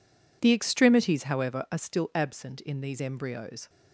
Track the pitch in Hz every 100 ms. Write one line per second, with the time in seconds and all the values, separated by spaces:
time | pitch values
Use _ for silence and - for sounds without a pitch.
0 | _ _ _ _ 240 233 - - 247 240
1 | 208 147 131 135 127 147 - 165 - 175
2 | 165 165 147 - 131 131 - 139 139 131
3 | 135 131 131 120 110 147 - _ _